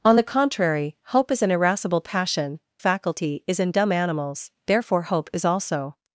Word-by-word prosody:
On 225 Hz, +1 st, +8 dB
the 235 Hz, -, +7 dB
contrary, 175 Hz, -, +1 dB
Hope 260 Hz, +1 st, +3 dB
is 265 Hz, -3 st, 0 dB
an 205 Hz, -3 st, +3 dB
irascible 180 Hz, 0 st, +2 dB
passion. 160 Hz, -5 st, -2 dB, 0.2 s
Faculty 175 Hz, -6 st, -1 dB
is 185 Hz, -1 st, -1 dB
in 185 Hz, -2 st, 0 dB
dumb 200 Hz, +2 st, +3 dB
animals. 160 Hz, -5 st, -2 dB
Therefore 195 Hz, -4 st, +2 dB
hope 170 Hz, -3 st, -2 dB
is 170 Hz, -, -4 dB
also. 160 Hz, -6 st, -1 dB
180 Hz, 165 wpm, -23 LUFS, 160-200 Hz, 0.2 s, On